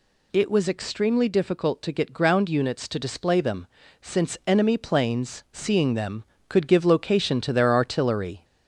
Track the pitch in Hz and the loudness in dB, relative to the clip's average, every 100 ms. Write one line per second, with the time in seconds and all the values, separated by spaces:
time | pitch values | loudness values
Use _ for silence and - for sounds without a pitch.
0 | _ _ _ 185 - 208 190 185 - - | _ _ _ 0 2 0 0 -6 -8 -4
1 | 214 240 240 190 175 180 156 - - 151 | 0 2 2 0 -2 -2 -2 -2 -6 -4
2 | 151 131 165 185 190 151 131 120 - 147 | -6 0 2 2 2 0 -2 -4 -8 -8
3 | 131 - 175 180 135 95 90 _ - _ | -8 -6 0 0 0 -4 -10 _ -20 _
4 | - 185 170 - - 202 214 226 - 151 | -6 -2 -2 -4 0 2 2 0 0 0
5 | 117 120 123 - _ - - 202 139 113 | 0 -2 -6 -10 _ -10 0 2 2 0
6 | 104 107 - _ _ 190 147 175 175 160 | -4 -10 -14 _ _ -2 2 2 4 2
7 | - 202 - 127 123 120 120 120 120 - | 2 0 2 -2 0 2 4 2 0 0
8 | 131 107 92 95 _ _ | 0 0 -4 -10 _ _